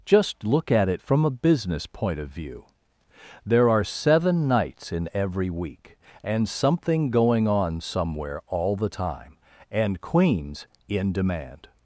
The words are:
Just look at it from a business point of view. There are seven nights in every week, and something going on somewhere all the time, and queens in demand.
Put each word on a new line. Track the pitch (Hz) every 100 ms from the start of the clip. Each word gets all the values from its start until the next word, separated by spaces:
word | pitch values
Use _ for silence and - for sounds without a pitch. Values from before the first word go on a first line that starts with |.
Just | - 208 196 -
look | 107 147 -
at | 113 95
it | 90
from | - 139
a | 156
business | 127 165 147 98 78 -
point | - 107 76
of | 71
view. | 73 82 123 - _ _ _ _ - - -
There | 104 117 120
are | 110
seven | 101 - 151 160 180 175 143
nights | 123 76 - -
in | 87 85
every | 98 98 92 92
week, | 85 82 - - _ _ -
and | - 110 107
something | - 139 165 - 160 147
going | 117 117 117 110
on | 104 87 82
somewhere | - 95 82 76 73 73 _
all | 90 92
the | 101 107
time, | - 90 69 60 _ _ _ -
and | 104 107 95
queens | - 165 185 95 71 73 - _ -
in | 101 98
demand. | 92 95 85 67 69 - _